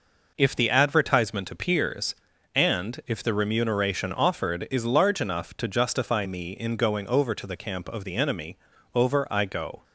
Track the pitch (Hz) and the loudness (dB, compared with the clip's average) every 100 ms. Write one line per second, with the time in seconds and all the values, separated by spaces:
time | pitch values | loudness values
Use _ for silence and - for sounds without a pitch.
0 | _ _ _ - 135 - 117 127 143 156 | _ _ _ 2 2 4 4 4 6 4
1 | - 131 110 101 92 - - 175 92 - | 4 2 2 -2 -6 -6 -2 0 0 -4
2 | - - _ _ _ 131 170 95 98 - | -8 -8 _ _ _ 0 2 0 -2 -8
3 | - 117 120 104 104 113 117 104 101 95 | -4 -2 0 0 0 2 2 2 0 0
4 | 92 - 151 - 90 87 - 131 117 135 | -4 2 0 2 -2 -2 -2 -2 2 4
5 | 196 190 110 87 - - 113 120 123 - | 2 0 -2 -4 -6 -6 -2 0 0 -2
6 | - 110 98 90 87 95 113 113 113 104 | 0 -2 -2 -6 -8 -6 -4 0 2 0
7 | 98 127 131 107 95 92 - 92 - 110 | 0 0 2 -4 -6 -8 -6 -6 -6 -8
8 | 95 92 147 98 78 - _ _ _ 120 | -4 -2 -2 -2 -8 -14 _ _ _ 2
9 | 123 143 135 101 101 90 78 - _ | 2 2 0 0 0 -2 -6 -10 _